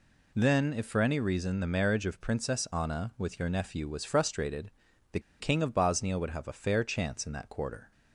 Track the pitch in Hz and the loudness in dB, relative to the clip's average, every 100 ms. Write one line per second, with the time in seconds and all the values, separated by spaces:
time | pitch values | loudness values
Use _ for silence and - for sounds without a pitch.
0 | _ _ _ 107 123 139 143 120 110 110 | _ _ _ 2 4 6 2 -2 0 2
1 | 117 147 104 92 92 95 87 92 101 107 | 4 4 2 2 2 0 0 2 4 2
2 | 98 - - 117 - 127 - 85 80 78 | 0 -4 -2 -2 0 -4 -2 -2 -2 -2
3 | 107 - 90 - 85 92 - - 73 73 | -4 -4 -6 -2 -2 0 -2 -4 -4 -6
4 | - 147 151 - 73 73 101 _ _ _ | 0 0 0 -2 -4 -4 -10 _ _ _
5 | _ - _ _ - 151 151 98 90 90 | _ -8 _ _ 0 2 2 4 4 2
6 | 95 92 82 82 73 - 101 107 117 - | 0 0 -2 -4 -8 -4 0 2 0 -2
7 | 80 - - 71 - - 69 55 - _ | -4 -4 -8 -8 -8 -6 -6 -6 -16 _
8 | _ | _